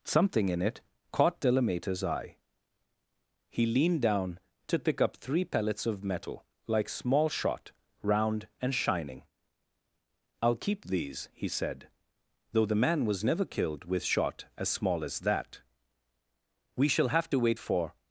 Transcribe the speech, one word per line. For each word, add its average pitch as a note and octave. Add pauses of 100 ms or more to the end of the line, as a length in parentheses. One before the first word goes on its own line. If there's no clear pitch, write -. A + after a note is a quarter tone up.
Something D3
in F2
it G#2 (300)
caught D#3+
Delamater's G2
eye. D2 (1120)
He A#2
leaned C#3+
down F#2+ (280)
to D#3+
pick D3
up -
three D#3+
pellets G#2+
of G2+
metal, F2 (220)
like A2
small D3
shot, - (300)
round G#2+ (120)
and C3
shining. D#2 (1160)
"I'll A#2+
keep G3+
these," D2
he -
said, C#2+ (600)
"though A2
the G#2
man D3
was G2+
never E3
killed D#2+
with F2+
shot - (120)
as G2
small F2
as D2
that." F#2 (1120)
"We C3+
shall C#3+
have -
to C3+
wait A#2
for F2 (160)